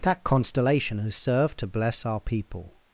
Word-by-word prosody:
That 185 -1 +1
constellation 130 -2 +2
has 105 0 -2
served 135 +7 +1
to - - -6
bless 115 +4 -1
our 110 -2 -3
people. 100 -5 -8
115 Hz, 165 wpm, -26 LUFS, 105-135 Hz, -, constellation